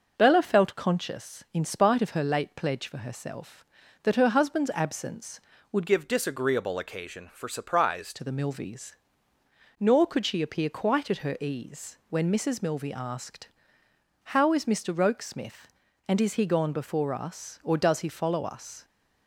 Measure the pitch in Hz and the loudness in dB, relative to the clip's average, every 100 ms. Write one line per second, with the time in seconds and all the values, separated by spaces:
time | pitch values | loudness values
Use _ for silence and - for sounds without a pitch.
0 | _ - 226 349 - 208 190 - 185 175 | _ 4 6 6 6 4 4 0 0 0
1 | - - - - - 170 151 - 202 240 | -2 -10 -14 -20 -6 -4 -4 4 4 4
2 | 214 170 143 147 143 - 156 131 - 139 | 0 0 0 -2 -2 -4 -4 -4 -8 -10
3 | 117 120 - - - - _ _ _ _ | -10 -10 -12 -12 -16 -20 _ _ _ _
4 | - 220 247 247 285 320 269 - 156 - | 0 4 6 6 2 0 -2 0 -2 -2
5 | 139 - - - _ _ _ 202 175 190 | -10 -10 -14 -18 _ _ _ -4 2 0
6 | 151 240 - 131 131 127 101 90 90 101 | 2 -2 -2 -2 0 0 0 -6 -6 -12
7 | 87 - 90 - 120 - - 175 131 90 | -12 -14 -18 -14 -10 -10 0 2 2 0
8 | - - 131 135 143 131 92 127 - _ | -10 -10 -6 -4 -4 -6 -10 -12 -18 _
9 | _ _ _ _ _ _ _ _ 208 269 | _ _ _ _ _ _ _ _ 4 6
10 | 339 277 - 175 151 - 156 - 214 277 | 4 0 -2 -2 -2 -2 -4 -2 0 0
11 | 277 190 143 - 143 131 - 143 - - | -2 -4 -4 -4 -6 -6 -10 -14 -16 -18
12 | _ 160 165 214 285 240 165 151 139 127 | _ -2 0 0 -2 -2 -4 -4 -6 -8
13 | 123 123 - - - _ _ _ _ _ | -8 -8 -12 -18 -20 _ _ _ _ _
14 | _ _ - 269 302 320 - 214 - 170 | _ _ -2 2 4 2 0 -2 -2 2
15 | 190 233 - 139 123 - - _ _ _ | 2 2 -10 -10 -12 -16 -20 _ _ _
16 | - 190 220 - 196 170 156 147 - 156 | -2 2 2 0 2 2 2 -2 -2 -2
17 | 143 131 160 - - - - 160 165 156 | -2 -4 -8 -10 -18 -10 -2 2 4 2
18 | 165 - 165 170 117 - - - - _ | -2 -4 -2 -2 -4 -10 -16 -18 -20 _
19 | _ _ | _ _